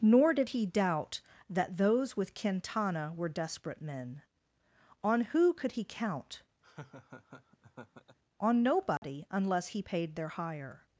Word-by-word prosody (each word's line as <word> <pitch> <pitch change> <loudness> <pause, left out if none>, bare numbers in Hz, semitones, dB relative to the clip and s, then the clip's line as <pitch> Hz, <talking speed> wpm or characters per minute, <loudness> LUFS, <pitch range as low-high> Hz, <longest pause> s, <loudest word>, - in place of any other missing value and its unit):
Nor 250 +9 +9
did 270 -5 +2
he 235 -4 -1
doubt 180 -5 0 0.3
that 180 0 -1
those 240 +6 +3
with 190 -2 -2
Quintana 190 -5 -2
were 170 0 -3
desperate 160 -1 -6
men. 135 -2 -9 0.8
On 230 +3 +4
who 335 +9 +5
could 260 -6 -4
he 230 -3 -3
count? 225 +3 -6 2.0
On 235 +3 +5
nobody 240 - 0
unless 190 -2 0
he 205 +1 -5
paid 170 -5 -4
their 160 -1 -4
hire. 155 -6 -8
190 Hz, 125 wpm, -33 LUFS, 165-230 Hz, 2.0 s, Nor